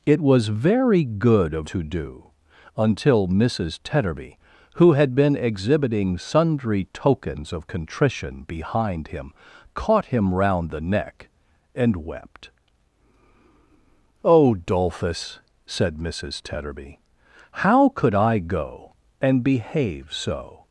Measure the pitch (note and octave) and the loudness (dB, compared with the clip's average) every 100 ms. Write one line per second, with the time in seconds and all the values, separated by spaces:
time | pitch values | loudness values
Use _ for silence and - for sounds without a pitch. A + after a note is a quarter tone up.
0 | - D3+ C#3+ C3 A2 A2 D3 B3 C4 F#3+ | 2 2 4 4 2 0 2 2 4 2
1 | C3+ G#2 A#2 A2 D#2+ D#2+ D2+ F#2+ D#2 E2 | 0 0 4 4 2 -2 -4 -6 -6 -6
2 | C#2 C2 - _ _ _ - - A2 G2+ | -8 -14 -20 _ _ _ -14 -2 0 2
3 | D3 A2+ F#2 F#2+ A#2 - E2+ - - D3 | 2 2 2 2 2 0 -6 -6 -4 -2
4 | G2+ C#2+ - - _ _ _ - F3 C#3 | -2 -8 -14 -20 _ _ _ 4 6 6
5 | C#3+ B2+ D3 C#3 A#2+ G2+ G2+ D#3+ B2 G#2+ | 2 4 2 2 -2 -2 0 0 0 0
6 | F#2+ F2 - D#3 E3 D3+ A#2 G2+ F2+ - | 0 -2 0 0 2 -2 -2 -2 -4 -2
7 | C#3+ B2+ - C#2+ D2+ E2 - F2+ D#2 - | 0 0 -4 -8 -8 -10 -8 -10 -8 0
8 | C#3+ - D2 C2+ D2 E2 - A2+ A2 E2+ | 0 0 -12 -12 -12 -10 -4 -4 -2 -6
9 | D2+ E2+ C#2 _ - - _ - - A3 | -8 -12 -12 _ -20 -20 _ -8 0 0
10 | - B2 G2 F#2 G2 F2+ E2 D2+ E2 G2+ | 0 0 2 2 0 0 -4 -6 -2 -2
11 | - _ - _ _ _ _ - A#2+ F#2 | -4 _ -20 _ _ _ _ -2 0 0
12 | D#2 C2+ - - - _ _ _ _ _ | -6 -12 -14 -20 -20 _ _ _ _ _
13 | _ _ _ _ _ _ _ _ _ _ | _ _ _ _ _ _ _ _ _ _
14 | _ _ - E3 C#3 G2+ E2+ F#2 F2+ - | _ _ 4 6 6 2 -2 -2 -2 -2
15 | F2 E2 - - _ _ - - F#2+ D#2 | -6 -6 -12 -18 _ _ -14 -4 -4 -2
16 | E2 - D2 - - D2 D2 C#2 C#2 - | -8 -8 -12 -12 -10 -10 -10 -12 -16 -20
17 | _ _ _ - _ - F#3 B3+ C#4 - | _ _ _ -20 _ -2 2 4 4 2
18 | B2+ G2+ A2 A2+ E2+ F2+ C2+ A#1+ - _ | 0 2 2 0 -2 -6 -6 -12 -20 _
19 | _ _ C3+ C3 B2 C3+ - E3 A#2 C#2+ | _ _ 0 2 2 0 -2 -4 -4 -6
20 | C2+ - - C#2+ B1 - _ | -12 -8 -6 -6 -10 -20 _